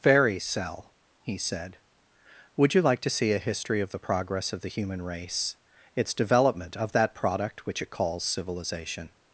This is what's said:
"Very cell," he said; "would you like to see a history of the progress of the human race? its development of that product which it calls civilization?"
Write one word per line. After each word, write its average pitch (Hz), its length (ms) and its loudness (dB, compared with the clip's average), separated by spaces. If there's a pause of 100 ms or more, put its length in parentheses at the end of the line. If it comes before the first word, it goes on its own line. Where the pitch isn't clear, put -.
"Very 135 380 6
cell," 82 560 -8 (260)
he 101 160 -6
said; 92 400 -6 (760)
"would 143 180 4
you 190 80 8
like 131 200 4
to - 80 0
see 113 220 2
a 101 80 2
history 110 420 -2
of 95 100 -2
the 95 80 -6
progress 95 520 -2
of 92 100 -6
the 101 60 -8
human 95 360 -4
race? 87 540 -6 (400)
its - 180 -2
development 110 640 2
of 107 160 -4
that 113 220 2
product 98 520 -2
which - 160 -4
it - 80 -8
calls 87 340 -2
civilization?" 87 840 -6 (240)